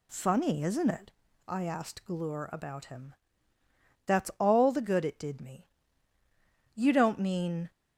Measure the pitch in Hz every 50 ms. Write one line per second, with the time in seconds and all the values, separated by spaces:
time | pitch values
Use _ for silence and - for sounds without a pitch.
0 | _ _ - - - 190 185 240 359 311 165 147 143 175 214 311 359 233 - -
1 | - - _ _ _ _ _ _ _ - 180 185 180 170 160 170 160 - - -
2 | _ - 180 160 165 156 151 147 147 - - 156 147 147 139 139 - - 135 127
3 | 131 139 - _ _ _ _ _ _ _ _ _ _ _ _ _ _ _ _ _
4 | _ - 196 190 - - - _ 202 202 214 233 254 269 247 285 240 196 190 180
5 | 160 151 - _ - 147 143 135 131 131 135 - _ _ _ _ _ _ _ _
6 | _ _ _ _ _ _ _ _ _ _ _ _ _ _ _ 220 233 277 254 277
7 | 240 220 214 - 190 190 185 180 180 175 170 170 170 - _ _ _ _ _